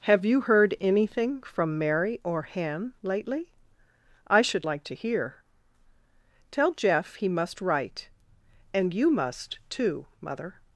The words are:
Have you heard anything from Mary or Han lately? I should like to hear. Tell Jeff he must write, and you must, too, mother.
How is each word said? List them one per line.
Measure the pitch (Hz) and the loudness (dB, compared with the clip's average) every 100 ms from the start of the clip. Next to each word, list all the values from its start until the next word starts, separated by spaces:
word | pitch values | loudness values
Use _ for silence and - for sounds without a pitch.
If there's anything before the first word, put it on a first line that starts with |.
Have | - 208 | 6 4
you | 208 262 | 6 0
heard | 240 214 208 - | 4 4 4 2
anything | 190 202 214 - 233 277 | 2 2 2 -2 -4 -4
from | - - 165 156 | -8 -2 -2 0
Mary | 151 156 196 233 | 0 0 0 -4
or | 175 165 | -4 -6
Han | 151 185 160 151 247 - | -6 -6 -4 -6 -8 -8
lately? | 190 196 - 285 349 _ _ _ _ _ _ _ _ | -4 -4 -4 -6 -8 _ _ _ _ _ _ _ _
I | 208 | 0
should | 233 190 | 0 -2
like | 160 147 | -4 -6
to | - | -8
hear. | 131 226 220 127 - _ _ _ _ _ _ _ _ _ _ _ | -8 -4 -4 -4 -10 _ _ _ _ _ _ _ _ _ _ _
Tell | - 302 | 0 0
Jeff | 330 202 160 - | 2 2 2 0
he | - 196 | -4 -2
must | 170 170 - | 0 -2 -4
write, | 185 147 113 - - _ _ - _ - - | 0 0 -2 -10 -18 _ _ -20 _ -20 -4
and | 196 185 | 0 0
you | 180 311 | 2 2
must, | 247 127 - - - _ | 2 -2 -6 -14 -14 _
too, | - 226 143 139 _ | -2 -2 -2 -10 _
mother. | 151 143 165 - _ | -10 -8 -10 -14 _